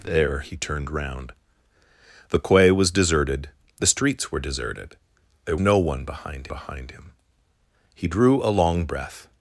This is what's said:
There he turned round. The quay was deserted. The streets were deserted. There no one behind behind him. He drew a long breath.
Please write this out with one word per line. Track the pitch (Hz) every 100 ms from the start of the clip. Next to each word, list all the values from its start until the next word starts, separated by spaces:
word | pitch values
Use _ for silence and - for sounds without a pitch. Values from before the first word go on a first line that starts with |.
There | - 82 71 69
he | - -
turned | - 76 71
round. | 76 69 64 65 _ _ _ _ _ _ _ _ - _
The | -
quay | - 95 92
was | 95 92
deserted. | 92 87 78 69 67 71 _ _ _
The | 101
streets | - 139 131 -
were | 78
deserted. | 69 65 57 50 50 - _ _ _ _
There | - 82
no | 98 101
one | 82 67
behind | 65 73 - 67 69
behind | - - 73 64
him. | - 82 _ _ _ _ _ _ _ _
He | _ 87
drew | 87 123 135
a | 110
long | 101 85 85
breath. | 78 69 67 - - _